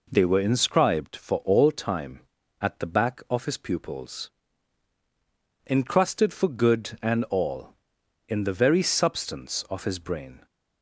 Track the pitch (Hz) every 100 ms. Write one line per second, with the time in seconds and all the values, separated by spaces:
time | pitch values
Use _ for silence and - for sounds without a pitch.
0 | _ 107 90 95 101 123 - 170 131 82
1 | 73 - - 95 - 101 147 - - 87
2 | 69 65 _ _ _ _ 101 _ 85 95
3 | 120 - - 123 - - - 87 - 67
4 | 64 - - _ _ _ _ _ _ _
5 | _ _ _ _ _ _ - 135 131 185
6 | 190 - 208 - 185 113 117 117 110 107
7 | 113 117 117 95 80 67 - _ _ _
8 | _ _ _ 104 98 92 127 175 180 -
9 | 170 - - 73 - - - 95 - 90
10 | 85 82 65 64 _ _ _ _